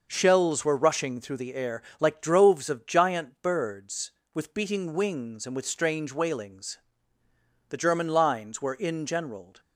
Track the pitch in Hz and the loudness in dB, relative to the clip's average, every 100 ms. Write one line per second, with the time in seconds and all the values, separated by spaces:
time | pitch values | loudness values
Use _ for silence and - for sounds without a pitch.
0 | _ - 185 185 170 147 151 139 156 147 | _ 2 4 6 4 0 0 4 2 2
1 | 139 123 - 131 123 131 127 113 - - | -6 -6 -8 -8 -6 -6 -6 -8 -14 0
2 | 156 151 156 175 202 165 131 127 - 170 | 0 0 2 8 8 6 -4 -6 0 2
3 | 185 175 151 _ 180 175 113 98 98 - | 4 0 -8 _ -2 -2 -2 -6 -12 -12
4 | - _ _ 160 - - 196 202 175 156 | -12 _ _ -8 -6 -6 -4 -4 -4 -2
5 | 208 156 117 110 127 131 - - 165 156 | -2 -2 -8 -10 -8 -6 -6 -2 -2 0
6 | 147 135 165 135 101 95 - - _ _ | -6 -2 -2 -2 -8 -14 -14 -14 _ _
7 | _ _ _ _ _ _ _ 139 170 170 | _ _ _ _ _ _ _ -2 0 0
8 | 165 160 160 120 107 110 135 131 175 160 | 2 2 2 0 -8 -8 -6 -4 -6 -4
9 | 147 165 156 104 90 - _ | -4 -4 -6 -12 -16 -20 _